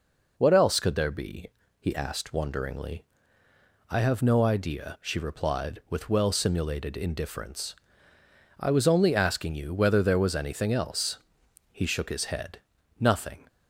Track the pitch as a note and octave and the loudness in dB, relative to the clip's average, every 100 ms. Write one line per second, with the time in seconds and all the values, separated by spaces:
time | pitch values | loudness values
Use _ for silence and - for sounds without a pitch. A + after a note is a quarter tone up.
0 | _ _ _ _ C3 F#3 C3+ - F#2+ D#2+ | _ _ _ _ 4 6 4 2 0 0
1 | D2+ D2 G#1 - - _ _ _ - - | -2 -4 -10 -12 -16 _ _ _ -4 -4
2 | C2+ - - D#2 D2 C#2+ C2 C2 C#2+ D#2 | -6 -8 -6 -4 -4 -4 -6 -6 -8 -10
3 | _ _ _ _ _ _ _ _ _ A#2 | _ _ _ _ _ _ _ _ _ 0
4 | A#2+ B2+ B2 A#2 A2+ G#2+ F2+ C#2+ - - | 2 2 4 4 4 2 -2 -6 -8 -12
5 | - E2+ D2+ - D#2 C2+ C#2+ - _ F2+ | -6 -4 -6 -2 -2 -2 -4 -10 _ -8
6 | - G#2+ G2+ - G2 F2+ D2+ D2 D2 - | 0 0 2 0 0 0 -2 -4 -6 -6
7 | F2 D#2+ D2+ - A1 C2+ - - _ _ | -4 -4 -6 -8 -12 -12 -12 -14 _ _
8 | _ _ _ _ _ - C#3 C#3+ B2 E3+ | _ _ _ _ _ -6 0 4 4 6
9 | F#3+ A2 F#2 - E2 D2+ C#2+ F#2 G#2 G#2 | 4 4 2 0 -4 -6 -6 2 4 6
10 | F#2+ F#2 F#2+ D#2 C#2+ - G#2 B2 E2+ - | 4 4 2 0 -4 -2 -2 0 -2 -4
11 | - - _ _ _ _ _ - F2+ - | -6 -6 _ _ _ _ _ -4 -2 -2
12 | D#2+ - - - - - _ _ _ _ | -4 -6 -6 -6 -8 -16 _ _ _ _
13 | A#2 G2+ - - - _ | 4 4 -2 -14 -20 _